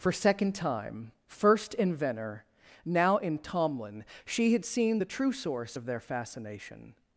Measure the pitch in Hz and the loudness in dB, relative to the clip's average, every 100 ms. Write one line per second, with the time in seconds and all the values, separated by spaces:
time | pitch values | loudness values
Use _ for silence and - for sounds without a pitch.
0 | 185 - 202 202 196 196 170 113 113 110 | 0 2 2 4 0 0 -2 -2 -4 -10
1 | 113 _ _ - 208 220 - - 190 156 | -12 _ _ 4 6 6 2 0 0 2
2 | 143 110 110 107 _ _ - - 160 170 | -2 -2 -6 -8 _ _ -20 -12 0 4
3 | 180 202 180 151 - 180 160 135 104 107 | 4 4 0 -4 -2 0 2 0 -8 -12
4 | - - - - 226 226 - 247 226 220 | -14 -18 -6 2 4 4 0 0 2 2
5 | 185 - 269 - 175 127 113 135 120 120 | -2 0 0 0 -4 -4 -6 -8 -6 -6
6 | - 123 113 131 107 104 - 110 113 - | -4 -6 -6 -10 -10 -12 -14 -16 -20 -20
7 | _ | _